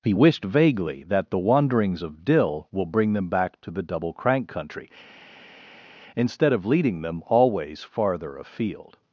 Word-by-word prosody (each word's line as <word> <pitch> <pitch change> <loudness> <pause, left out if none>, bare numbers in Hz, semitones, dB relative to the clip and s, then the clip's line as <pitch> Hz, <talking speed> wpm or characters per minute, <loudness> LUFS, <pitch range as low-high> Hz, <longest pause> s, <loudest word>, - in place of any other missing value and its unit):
He 110 -5 +2
wished 145 - +5
vaguely 95 - +2
that 95 -2 0
the 95 - -1
wanderings 110 - +2
of 80 0 -11
Dill 75 - +2
will 95 -1 -3
bring 105 +5 +1
them 95 -4 -2
back 90 -2 -2
to - - -13
the - - -5
Double 85 0 -6
Crank 130 +5 0
country, - - -10 1.2
instead 125 +5 +1
of 110 -7 0
leading 120 - +1
them 80 0 -7
always 115 -10 +2
farther - - -3
afield. - - -8
100 Hz, 160 wpm, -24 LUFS, 85-125 Hz, 1.2 s, wished